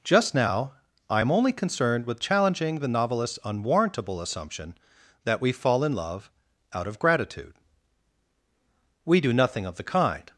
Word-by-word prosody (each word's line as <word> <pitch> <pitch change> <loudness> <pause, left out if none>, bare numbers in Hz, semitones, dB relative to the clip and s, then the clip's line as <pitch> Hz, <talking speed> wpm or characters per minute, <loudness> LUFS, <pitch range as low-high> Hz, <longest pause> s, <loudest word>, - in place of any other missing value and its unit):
Just 225 -3 +5
now, 130 0 0 0.4
I 110 0 +3
am 115 +6 +2
only 240 +8 +4
concerned 125 - -1
with 120 -1 -5
challenging 180 -5 +1
the 140 - -4
novelist's 120 0 -1
unwarrantable 105 - -1
assumption 80 -1 -8 0.5
that - - 0
we 125 0 +2
fall 125 +1 +1
in 150 -2 +1
love 85 -3 -7 0.4
out - - -5
of 105 +1 -9
gratitude. 165 -1 +1 1.5
We 175 +3 +6
do 130 -6 +1
nothing 120 -4 +2
of 90 -2 -8
the - - -10
kind. - - 0
125 Hz, 150 wpm, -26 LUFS, 110-160 Hz, 1.5 s, We